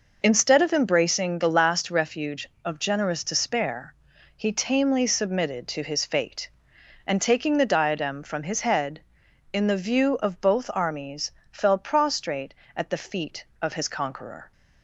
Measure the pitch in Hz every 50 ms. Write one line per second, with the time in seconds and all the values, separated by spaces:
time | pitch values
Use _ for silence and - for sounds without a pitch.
0 | _ _ _ _ - 214 220 - - - 262 285 349 320 339 302 262 190 180 170
1 | 170 170 - - 190 180 175 170 175 165 160 165 165 165 175 175 - - 175 165
2 | 156 - - 160 151 147 147 143 - - _ _ _ 170 156 151 - 202 208 208
3 | 208 185 170 156 - - 165 - - - - 240 202 139 117 123 135 - _ _
4 | _ _ _ _ - _ _ _ - 220 214 - - - 254 269 277 277 269 254
5 | 254 220 - - 214 190 185 185 170 143 135 123 123 - - 156 147 156 151 143
6 | - - - 147 117 - - - - - _ _ _ _ _ - - - - -
7 | _ - 196 190 - 233 240 247 - 311 294 294 277 214 180 160 156 151 151 151
8 | 147 139 139 139 147 - 160 151 147 170 220 - - 233 208 156 143 143 156 -
9 | _ _ _ _ _ _ _ _ _ - - 202 208 208 202 190 180 214 240 262
10 | 269 277 277 - - 202 180 - - 190 202 247 247 - - 190 175 160 156 143
11 | 139 139 139 151 - - - - _ _ - - - 202 196 190 _ - - 302
12 | 294 294 269 - - 175 147 135 135 - - _ - - _ - 165 _ 175 165
13 | - - - 180 160 - - - - _ _ _ - 156 - 165 147 - - -
14 | 143 131 131 - 113 113 - 80 - - _ _ _ _ _ _